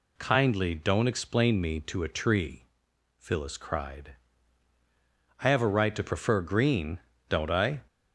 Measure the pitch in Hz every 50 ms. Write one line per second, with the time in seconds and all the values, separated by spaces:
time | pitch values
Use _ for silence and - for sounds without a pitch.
0 | _ _ _ _ - - 113 113 139 131 107 98 95 87 85 78 - 101 98 104
1 | 117 123 104 - - - - 120 117 120 113 98 85 80 80 78 76 - - 95
2 | 82 78 - - - 120 110 101 82 73 - - _ _ _ _ _ _ _ _
3 | _ _ _ _ - - 98 82 71 69 - - - - 82 80 71 69 67 73
4 | 71 71 69 _ _ _ _ _ _ _ _ _ _ _ _ _ _ _ _ _
5 | _ _ _ _ _ _ _ - - 127 139 127 117 107 98 107 107 107 107 -
6 | 92 - - - - - 113 98 87 80 95 107 131 151 139 95 76 76 87 -
7 | _ _ _ _ _ _ 90 80 78 78 85 90 101 127 151 135 - _ _ _
8 | _ _